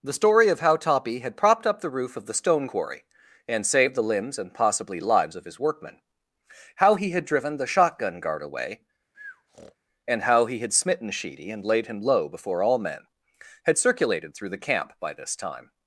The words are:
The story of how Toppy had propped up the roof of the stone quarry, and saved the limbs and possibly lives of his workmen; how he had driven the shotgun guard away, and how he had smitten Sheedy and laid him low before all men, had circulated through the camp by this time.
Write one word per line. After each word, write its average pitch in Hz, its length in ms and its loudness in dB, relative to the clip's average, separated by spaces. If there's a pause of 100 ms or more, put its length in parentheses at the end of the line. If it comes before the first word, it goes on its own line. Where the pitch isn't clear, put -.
The 139 100 -8
story 214 340 6
of 170 140 0
how 160 160 4
Toppy 127 420 0
had 120 180 -8
propped 220 300 4
up 208 140 -2
the 156 100 -6
roof 127 260 -6
of 107 80 -12
the 110 80 -10
stone 151 340 2
quarry, 87 380 -4 (460)
and 110 180 -2
saved 131 300 4
the 123 60 0
limbs 110 360 -2
and 92 160 -10
possibly 101 460 0
lives 87 340 2
of 90 100 -12
his 85 140 -16
workmen; - 440 -6 (760)
how 202 180 6
he 190 160 -4
had 170 140 -2
driven 147 320 -2
the 135 100 -4
shotgun 113 540 0
guard 78 200 -4
away, 71 420 -8 (1300)
and 113 140 -2
how 120 220 4
he 117 140 -6
had 110 140 -6
smitten 117 380 -2
Sheedy 76 400 -10
and 104 140 -12
laid 110 220 0
him 104 140 -10
low 107 260 2
before 90 360 -4
all 123 160 2
men, 82 240 -6 (640)
had 160 140 2
circulated 110 560 -2
through 101 140 -10
the 95 160 -10
camp - 340 -2
by 76 140 -6
this - 240 -10
time. 65 340 -12 (160)